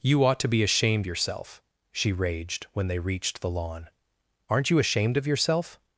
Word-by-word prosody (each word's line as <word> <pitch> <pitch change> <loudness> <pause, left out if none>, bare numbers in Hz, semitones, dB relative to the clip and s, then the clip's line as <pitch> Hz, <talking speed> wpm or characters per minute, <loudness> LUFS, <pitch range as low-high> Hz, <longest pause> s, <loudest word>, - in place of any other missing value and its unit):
"You 140 +1 +4
ought 130 0 +3
to - - 0
be 115 -3 +2
ashamed 105 0 +3
yourself!" 85 - -4 0.3
she 105 - 0
raged, 85 -2 -4
when 100 -3 -3
they 90 0 -3
reached 95 +1 -3
the 90 - -4
lawn. 85 -1 -7 0.6
"Aren't 135 +5 +1
you 165 - +5
ashamed 115 0 +2
of 145 0 0
yourself?" 160 +3 0
105 Hz, 180 wpm, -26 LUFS, 90-135 Hz, 0.6 s, you